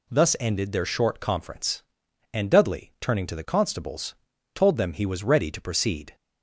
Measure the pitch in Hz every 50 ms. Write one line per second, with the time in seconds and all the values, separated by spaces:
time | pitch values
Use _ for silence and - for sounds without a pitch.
0 | _ _ 110 135 170 160 170 - 123 113 104 92 101 101 98 95 85 - - -
1 | 120 113 - - - - 98 85 - - 67 - - - - - _ _ _ _
2 | _ _ _ _ _ _ - 110 104 101 165 202 185 107 87 - - _ _ _
3 | - - 117 101 92 85 85 78 78 - - 196 208 - - - 80 69 73 78
4 | - - - _ _ _ _ _ _ _ _ - 190 202 165 113 98 87 76 104
5 | 104 95 92 90 101 110 147 151 87 76 73 - _ 92 85 - - 113 87 76
6 | 76 - - _ _ _ _ _